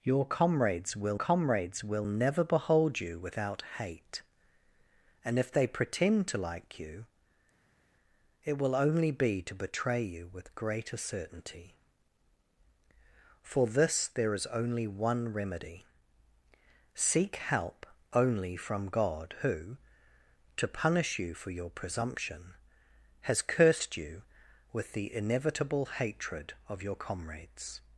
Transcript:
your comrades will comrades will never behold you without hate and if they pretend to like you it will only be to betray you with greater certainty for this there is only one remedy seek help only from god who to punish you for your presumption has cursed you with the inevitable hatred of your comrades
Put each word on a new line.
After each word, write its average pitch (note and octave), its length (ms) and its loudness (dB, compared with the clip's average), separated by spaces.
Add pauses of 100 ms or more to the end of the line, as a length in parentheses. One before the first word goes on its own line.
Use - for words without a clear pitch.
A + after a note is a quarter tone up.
your C3 220 4
comrades B2 720 2
will G#2 220 0
comrades A2+ 720 2
will G#2 220 0
never C3 400 2
behold D#3+ 540 4
you E2+ 200 -6
without G2+ 420 -4 (160)
hate - 440 -10 (1000)
and A#2+ 160 0
if B2+ 140 0
they C3+ 160 4
pretend F#3+ 600 2
to - 100 -4
like F2 420 -6
you D#2+ 240 -10 (1400)
it D3 120 0
will C3+ 180 2
only D#3 360 4
be A2+ 300 2
to - 140 -10
betray A#2+ 460 -2
you F2 300 -6
with F2+ 240 -14
greater A2 420 -4
certainty F2 800 -8 (1700)
for B2+ 260 2
this C#3 420 2
there A2 240 0
is G2+ 140 -2
only A#2 400 -2
one A2+ 460 0
remedy F2 500 -6 (1120)
seek - 440 2
help - 500 -4 (260)
only G#2+ 420 4
from G2+ 340 -4
god E2 500 0
who G2 380 -2 (800)
to - 100 0
punish E3 500 0
you E2+ 160 -4
for - 160 -10
your F2 220 -8
presumption F2+ 840 -6 (680)
has - 200 0
cursed - 560 6
you D#2+ 240 -10 (500)
with A2 220 -6
the G2+ 180 -4
inevitable C#3 720 0 (120)
hatred G#2 560 -4 (160)
of G2 140 -6
your G2+ 120 -4
comrades E2 840 -10 (160)